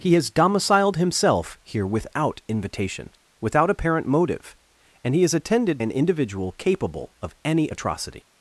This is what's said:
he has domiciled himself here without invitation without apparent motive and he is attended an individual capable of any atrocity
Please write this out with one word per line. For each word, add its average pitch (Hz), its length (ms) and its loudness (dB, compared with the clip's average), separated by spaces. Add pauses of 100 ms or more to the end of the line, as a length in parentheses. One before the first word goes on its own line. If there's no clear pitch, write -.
he 175 140 4
has 160 160 2
domiciled 196 640 2
himself 160 640 0
here 104 220 -4
without 110 640 -2
invitation 101 640 -6 (280)
without 151 300 2
apparent 165 380 0
motive 143 480 -2 (480)
and 123 100 -2
he 175 80 2
is 165 140 4
attended 185 440 0
an 113 100 -2
individual 123 640 0
capable 92 720 -4
of - 200 -10
any 156 280 0
atrocity - 520 -8 (180)